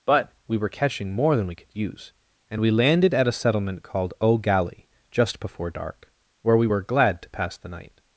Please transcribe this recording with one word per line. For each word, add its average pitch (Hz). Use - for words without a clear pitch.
But 135
we 113
were 104
catching 101
more 143
than 104
we 87
could -
use, -
and 110
we 110
landed 147
at 127
a 120
settlement 101
called 92
Eau 113
Gallie 98
just -
before 85
dark, -
where 113
we 117
were 104
glad 113
to -
pass -
the -
night. -